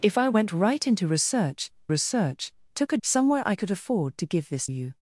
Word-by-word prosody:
"If 210 +1 +3
I 255 +1 +4
went 215 -3 +3
right 215 - +1
into 205 -8 +2
research 160 - +1 0.2
research 155 - 0 0.2
took 285 +1 -1
a 305 - +2
somewhere 270 +2 +3
I 205 - +2
could 210 +1 -5
afford 190 - -2
to 175 - -4
give 160 -2 -2
this 135 -2 -4
you." 130 -1 -7
200 Hz, 200 wpm, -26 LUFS, 150-250 Hz, 0.2 s, I